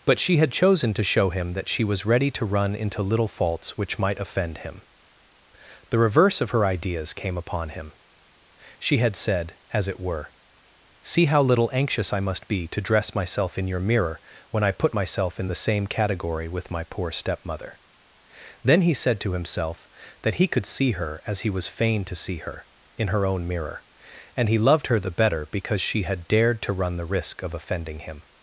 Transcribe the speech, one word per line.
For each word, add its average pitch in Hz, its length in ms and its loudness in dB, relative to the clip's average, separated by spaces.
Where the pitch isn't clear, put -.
But 131 160 2
she 180 180 2
had 147 140 4
chosen 175 440 2
to 110 80 0
show 98 260 2
him 87 240 -2
that 92 160 -6
she - 140 0
was 101 240 0
ready 131 240 2
to - 140 -4
run 101 300 0
into 104 280 -4
little 110 240 0
faults - 500 -4
which - 220 -4
might 98 200 0
offend 87 400 -4
him. 80 220 -12
The 113 100 2
reverse 120 420 4
of 110 100 -2
her 110 140 4
ideas 87 480 -2
came 90 240 -6
upon 85 320 -6
him. 78 240 -12
She - 180 0
had 113 180 2
said, 87 400 0
as 101 140 0
it 95 120 -6
were, 85 320 -4
"See - 220 4
how 147 180 4
little 117 280 4
anxious 131 420 0
I 101 60 0
must 98 280 -2
be 90 220 -2
to - 120 -4
dress 107 320 0
myself 95 460 -2
in 95 80 -2
your 92 120 -2
mirror 95 420 0
when 107 140 0
I 101 80 4
put 147 240 0
myself 95 460 -2
in 95 80 -2
the 90 80 -2
same 104 320 0
category 85 600 -2
with 87 240 -8
my 82 140 -4
poor 87 260 -6
stepmother." - 680 -6
Then 160 200 6
he 170 100 4
said 117 280 2
to 95 120 0
himself 87 560 -2
that 110 140 0
he 180 120 4
could - 180 -2
see 135 260 2
her 82 360 -4
as 104 140 0
he 110 80 0
was 95 180 0
fain 110 380 0
to 90 100 -6
see 90 220 0
her, - 300 -12
in 107 140 -2
her 101 160 2
own 92 220 0
mirror, 82 360 -4
and 120 100 2
he 110 100 4
loved 135 300 4
her 117 120 2
the 95 120 -2
better 85 360 2
because 101 340 -2
she - 220 0
had 87 260 -4
dared 113 320 4
to - 120 -2
run 92 220 -2
the 85 140 -6
risk - 340 -2
of 85 100 -6
offending 80 460 -6
him. 76 240 -12